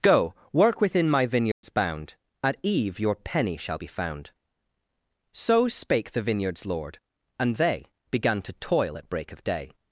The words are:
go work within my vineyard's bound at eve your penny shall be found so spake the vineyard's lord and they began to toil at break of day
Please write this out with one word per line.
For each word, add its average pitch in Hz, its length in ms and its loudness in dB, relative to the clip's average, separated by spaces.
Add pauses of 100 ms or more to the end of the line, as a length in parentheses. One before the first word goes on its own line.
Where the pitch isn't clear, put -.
go 117 320 4 (180)
work 214 300 4
within 175 300 2
my 131 160 4
vineyard's 117 420 0
bound 80 460 -2 (280)
at - 200 0
eve 120 360 0
your 107 160 0
penny 101 420 -2
shall 80 200 -6
be 80 100 -10
found 78 460 -6 (1000)
so 233 340 4
spake - 440 -2
the 120 100 -4
vineyard's 101 440 -2
lord 80 340 -6 (380)
and 120 200 0
they 143 300 -2 (220)
began 110 340 0
to 90 100 -10
toil 98 440 -2
at - 140 -14
break 80 220 -6
of - 120 -18
day 78 280 -4 (200)